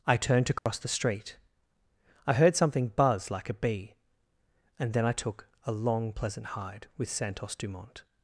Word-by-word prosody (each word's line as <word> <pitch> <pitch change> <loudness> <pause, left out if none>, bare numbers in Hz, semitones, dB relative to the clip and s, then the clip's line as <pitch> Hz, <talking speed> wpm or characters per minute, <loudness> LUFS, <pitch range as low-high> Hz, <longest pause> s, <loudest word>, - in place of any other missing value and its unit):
I 125 - +6
turned 125 0 +4
to - - +3
cross 115 - -3
the - - -8
street. 110 -4 -1 0.9
I - - +4
heard 170 +3 +7
something 145 -8 +3
buzz 115 -4 +3
like 95 -1 -6
a - - -1
bee, 105 -1 -3 0.8
and 115 -2 -3
then 115 -1 +3
I 120 - +4
took 115 -3 -5 0.2
a 115 - -2
long, 115 0 -1
pleasant 105 +1 -6
hide - - -9
with - - -4
Santos 100 0 -4
Dumont. 100 +2 -10
115 Hz, 175 wpm, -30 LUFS, 105-125 Hz, 0.9 s, heard